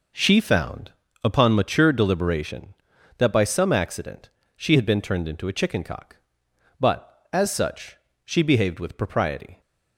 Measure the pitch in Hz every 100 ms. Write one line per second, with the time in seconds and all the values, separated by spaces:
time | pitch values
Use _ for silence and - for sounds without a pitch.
0 | _ - - 208 - 92 113 101 - _
1 | _ _ 113 139 120 107 95 - 160 123
2 | 98 87 87 82 76 58 - - _ _
3 | _ _ 120 110 104 - 190 120 85 -
4 | - 50 - _ _ _ - 151 107 104
5 | - 92 80 78 92 - 180 101 - -
6 | _ _ _ _ _ _ _ _ 131 78
7 | - _ _ 175 202 - 87 - - -
8 | _ _ - - 156 120 95 85 85 -
9 | 107 - 87 69 - - _ _ _